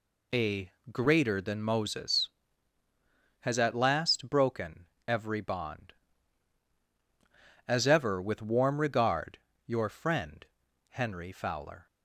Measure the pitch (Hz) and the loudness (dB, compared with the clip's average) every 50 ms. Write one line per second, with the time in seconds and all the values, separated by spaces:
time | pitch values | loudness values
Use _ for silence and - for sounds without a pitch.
0 | _ _ _ _ _ _ - 123 117 104 101 98 95 92 _ _ _ 120 107 - | _ _ _ _ _ _ -2 0 0 0 -2 -4 -6 -10 _ _ _ -8 -4 0
1 | 120 139 156 165 143 113 101 95 92 107 104 107 107 110 113 113 107 101 - 123 | 2 4 4 4 4 2 0 0 -2 -4 -4 -2 -2 0 0 0 0 -2 -6 -8
2 | 110 - - - - - _ _ _ _ _ _ _ _ _ _ _ _ _ _ | -4 0 0 0 0 -2 _ _ _ _ _ _ _ _ _ _ _ _ _ _
3 | _ _ _ _ _ _ _ _ - 127 117 123 117 117 107 120 123 131 143 151 | _ _ _ _ _ _ _ _ -6 -2 2 2 2 2 2 2 4 4 4 2
4 | 165 - - - - 120 - 143 135 131 - - 92 80 80 85 87 _ _ _ | 2 2 2 2 0 0 4 4 4 4 2 -4 -10 -10 -10 -16 -20 _ _ _
5 | _ - 117 110 107 110 107 107 98 - 95 90 82 76 78 - - - _ _ | _ -2 -2 -2 -2 -4 -4 -4 -4 -4 -4 -4 -4 -8 -10 -12 -18 -20 _ _
6 | _ _ _ _ _ _ _ _ _ _ _ _ _ _ _ _ _ _ _ _ | _ _ _ _ _ _ _ _ _ _ _ _ _ _ _ _ _ _ _ _
7 | _ _ _ _ _ _ _ _ - - - _ _ - 120 127 117 135 151 165 | _ _ _ _ _ _ _ _ -20 -20 -20 _ _ 0 0 2 6 6 4 4
8 | 135 110 95 92 92 104 107 - 113 107 113 120 131 135 143 147 151 147 - 127 | 4 0 -2 -2 -2 -4 -4 -4 -2 0 2 2 2 2 2 0 -2 0 2 2
9 | 117 107 87 78 - - - _ _ _ _ _ _ - 117 117 110 101 - - | 2 2 2 -2 -4 -8 -16 _ _ _ _ _ _ -4 -2 -2 -2 -2 -6 -4
10 | - 160 165 135 87 78 73 - - _ _ _ _ _ _ _ _ _ - - | -2 -2 -2 -2 -4 -6 -14 -20 -20 _ _ _ _ _ _ _ _ _ -6 -4
11 | 123 113 92 87 82 - - - - 98 82 76 73 80 85 87 - _ _ _ | -4 -4 -4 -8 -10 -12 -10 -6 -6 -6 -6 -6 -8 -12 -16 -18 -20 _ _ _